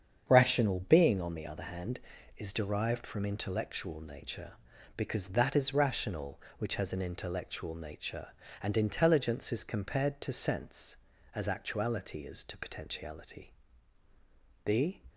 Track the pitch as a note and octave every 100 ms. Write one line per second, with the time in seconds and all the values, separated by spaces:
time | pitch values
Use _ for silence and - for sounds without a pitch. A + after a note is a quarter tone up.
0 | _ _ - B2+ B2 - G#2+ F#2 F2+ E3+
1 | D#3+ G2 E2+ E2 D#2 D2+ F2+ F2 F#2 B2+
2 | - - - - G2+ - G2 G#2 A2+ A#2+
3 | - G#2+ G2+ G2+ - F#2+ - - F#2+ D#2
4 | D#2 C#2+ - - D#2+ - - - - -
5 | A2 G#2+ G2 G2 C3 D3 C3+ C#3 C#3+ -
6 | - E2 C#2+ - - - G#2 - F#2+ F#2+
7 | F2+ F2 F2+ F2+ - - E2+ E2 D#2 -
8 | - D#2+ - - - - G#2 G#2+ G#2+ -
9 | E3 D3+ - - - A#2 - G#2+ G2 C3+
10 | C#3+ C#3+ - B2 - F#2+ - - - -
11 | - _ - G#2+ G2 F#2+ - G#2+ A#2 A2+
12 | - - C#2 D#2 - - - - D#2 -
13 | D#2 D#2 - - - - - - _ _
14 | - - - - - - - A2 D#3+ G3
15 | -